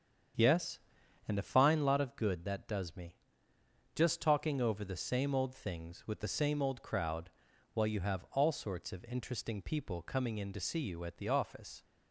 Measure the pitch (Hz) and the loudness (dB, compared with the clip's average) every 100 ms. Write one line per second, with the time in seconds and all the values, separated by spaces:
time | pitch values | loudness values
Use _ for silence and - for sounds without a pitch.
0 | _ _ _ - 117 175 - - _ _ | _ _ _ 4 6 6 0 -12 _ _
1 | _ _ - 101 - 131 143 160 143 139 | _ _ -2 -2 4 6 6 6 2 2
2 | 135 - 107 87 92 98 - 101 87 92 | 0 0 0 0 -2 -4 -2 -4 -4 -8
3 | 85 - _ _ _ _ _ _ _ - | -12 -14 _ _ _ _ _ _ _ 2
4 | 165 - 156 147 156 139 120 101 95 90 | 2 4 4 4 4 2 2 0 -2 -4
5 | - 127 139 135 131 - 101 85 82 87 | -2 0 2 2 0 -4 -6 -4 -8 -10
6 | - 107 107 - 147 147 135 127 - 104 | -6 -4 -4 0 0 2 0 -2 -4 -2
7 | 82 82 85 _ _ _ _ 110 110 107 | 0 -2 -6 _ _ _ _ 0 0 2
8 | 98 95 - - 151 - - 90 - 90 | 0 -2 -2 2 2 2 -4 -6 -6 -10
9 | 107 123 - 120 - 104 - 156 - 87 | -6 -6 -4 -6 -4 -6 -4 -4 -4 -6
10 | - 131 123 107 98 95 - 165 117 85 | -4 -2 -2 -2 -4 -4 -4 -4 -4 -4
11 | 85 - 101 139 110 - 104 - _ _ | -6 -6 -2 0 -2 -8 -14 -16 _ _
12 | _ | _